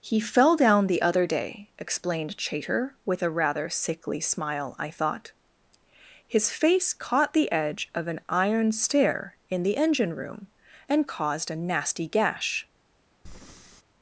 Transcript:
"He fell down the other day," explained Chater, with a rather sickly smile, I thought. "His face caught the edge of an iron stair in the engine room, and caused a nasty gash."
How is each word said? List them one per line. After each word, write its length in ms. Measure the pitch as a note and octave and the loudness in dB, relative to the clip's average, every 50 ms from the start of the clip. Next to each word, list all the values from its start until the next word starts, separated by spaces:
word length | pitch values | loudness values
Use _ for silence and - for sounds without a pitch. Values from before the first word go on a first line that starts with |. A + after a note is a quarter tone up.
| - | -2
"He 160 | - A3 A3 | 0 0 0
fell 380 | A3 - - F4+ C4+ D#4 E4+ | 0 4 6 6 6 6 6
down 300 | D#4+ C#4 A3+ G#3 G#3 G3+ | 6 6 6 6 4 4
the 120 | F#3 F3+ - | 2 0 2
other 280 | - F3 E3+ F#3 F3+ | 2 2 2 2 2
day," 420 | E3 E3 C3 - - - - G3+ _ _ | 2 0 -4 -4 -6 -10 -14 -18 _ _
explained 640 | - - - - - - F3+ E3+ D#3+ D#3 D#3 - - | -16 -8 -8 -8 -6 -4 -4 -4 -4 -4 -8 -8 -8
Chater, 560 | - - - D3+ D3 - F#3 A3+ B3+ C#4 - _ _ | -8 -6 -6 -6 -4 -2 -2 -2 -2 -4 -8 _ _
with 160 | G#3 F#3 F3+ | -2 -2 0
a 80 | F3+ E3+ | 0 -2
rather 400 | D#3 E3 D#3+ D3 D3 D3+ D3+ E3 | 0 2 0 0 0 -2 -4 -4
sickly 520 | - - - - D#3+ - - D3 D3+ D3+ | -4 -4 -4 -4 -4 -4 -4 -6 -4 -4
smile, 520 | - - - - D#3 D3+ D3 D3 C#3+ B2+ - - | -2 -4 -4 -4 -2 -4 -2 -4 -4 -6 -6 -8
I 120 | D3+ D#3 | -8 -8
thought. 420 | - - D#3 D#3 - - _ - _ _ _ _ _ _ _ _ _ _ _ _ _ - - - - - _ | -4 -2 -2 -2 -2 -4 _ -18 _ _ _ _ _ _ _ _ _ _ _ _ _ -20 -20 -20 -20 -20 _
"His 240 | _ - G#3+ G#3+ - | _ 0 0 0 0
face 440 | - - - D#4+ F#4 F#4 - - - | -2 2 4 4 4 4 2 -2 -6
caught 400 | _ - - A#3+ C#4 D4+ - - | _ -4 0 2 2 2 2 2
the 180 | D#4+ D4 - | 0 2 2
edge 380 | - D#3+ D3+ D3+ D3+ - - - - | 0 0 0 -2 -4 -6 -10 -6 -6
of 140 | E3+ D#3+ | -6 -4
an 140 | E3+ D#3+ - _ - | -4 -6 -6 _ -2
iron 420 | E3+ F3+ F#3+ G#3 A3 A3+ A3+ A3 | 0 2 2 2 2 2 2 2
stair 680 | A3 A3 - - - C#4+ B3+ E3 - - - F#3 - _ _ _ | 2 0 -2 2 4 4 4 4 2 -2 -8 -10 -16 _ _ _
in 140 | F#3 F3+ F3 | -4 -2 0
the 120 | G3 G#3 | 0 2
engine 380 | - D#4 E4 D4+ - G#3+ E3+ D#3+ | 2 2 2 2 2 0 -2 -2
room, 320 | D#3+ D#3 - - - G3 - _ _ _ - - - - | -6 -8 -10 -10 -14 -16 -18 _ _ _ -20 -20 -20 -4
and 200 | - C#4+ D4+ C#4+ | 0 0 0 0
caused 420 | - - - D#3+ D3+ D3 D#3 - - | 0 -2 -2 -2 -2 0 -2 -4 -6
a 60 | D#3+ | -4
nasty 520 | D#3+ E3+ F3 F3 D#3 D3 - - - E3+ | -4 -2 -2 -2 -2 -2 -2 -4 -4 -6
gash." 600 | D#3 - G#3+ G#3+ E3+ - - - - - - - _ _ _ _ _ _ _ _ _ _ _ _ - - - - - - - - - - - _ _ _ _ | 0 2 2 2 2 0 -2 -4 -4 -4 -6 -8 _ _ _ _ _ _ _ _ _ _ _ _ -16 -16 -16 -18 -20 -20 -20 -20 -20 -20 -20 _ _ _ _